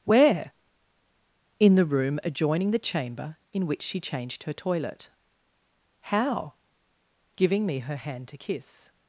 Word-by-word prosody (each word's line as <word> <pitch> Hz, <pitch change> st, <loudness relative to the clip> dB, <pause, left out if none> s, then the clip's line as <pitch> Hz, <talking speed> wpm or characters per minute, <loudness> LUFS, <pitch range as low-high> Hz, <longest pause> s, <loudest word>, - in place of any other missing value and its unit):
"Where?" 265 Hz, +8 st, +6 dB, 1.1 s
"In 205 Hz, -3 st, +9 dB
the 185 Hz, -1 st, +6 dB
room 140 Hz, -1 st, 0 dB
adjoining 160 Hz, +4 st, 0 dB
the 230 Hz, 0 st, 0 dB
chamber 150 Hz, 0 st, -5 dB, 0.2 s
in 190 Hz, -3 st, -1 dB
which 145 Hz, -, -3 dB
she 190 Hz, -, -3 dB
changed 125 Hz, -7 st, -6 dB
her 150 Hz, -, -5 dB
toilet." 180 Hz, +1 st, -4 dB, 0.9 s
"How?" 220 Hz, +7 st, -1 dB, 0.8 s
"Giving 195 Hz, +2 st, +2 dB
me 150 Hz, -7 st, -2 dB
her 145 Hz, +4 st, -6 dB
hand 130 Hz, -3 st, -9 dB
to 145 Hz, -, -13 dB
kiss." -, -, -9 dB
165 Hz, 130 wpm, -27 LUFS, 140-195 Hz, 1.1 s, In